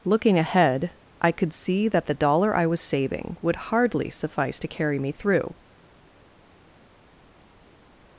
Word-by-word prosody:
Looking 215 -1 +4
ahead, 160 -2 +2 0.3
I 170 - +5
could 165 -2 -3
see 190 +5 0
that 180 -7 0
the 150 - -1
dollar 155 +9 +3
I 170 - +3
was 165 0 0
saving 155 +8 -3
would 170 0 0
hardly 235 +3 0
suffice - - -3
to - - -6
carry 150 -4 -2
me 135 0 -3
through. 185 +3 -1
170 Hz, 130 wpm, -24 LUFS, 150-200 Hz, 0.3 s, I